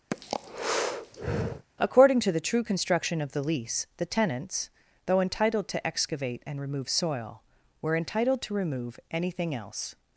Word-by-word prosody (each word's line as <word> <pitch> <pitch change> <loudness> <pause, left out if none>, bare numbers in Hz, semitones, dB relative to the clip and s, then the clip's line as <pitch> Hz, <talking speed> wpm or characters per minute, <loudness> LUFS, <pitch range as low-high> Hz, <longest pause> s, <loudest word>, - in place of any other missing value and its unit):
According 265 0 +9
to 195 -4 +2
the 160 - 0
true 235 +7 +1
construction 175 -5 +1
of 140 -2 -6
the 145 - -1
lease 140 -7 -1
the 175 - -2
tenants, 185 - -1 0.4
though 185 +1 +4
entitled 215 +2 +1
to - - -3
excavate 140 -6 -1
and 145 -2 -7
remove 140 -2 -5
soil, 120 - -1 0.4
were 160 +1 +1
entitled 230 +10 +1
to 205 - -4
remove 130 -11 -3
anything 170 -1 -2
else. 110 -4 -6
165 Hz, 135 wpm, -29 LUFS, 140-200 Hz, 0.4 s, According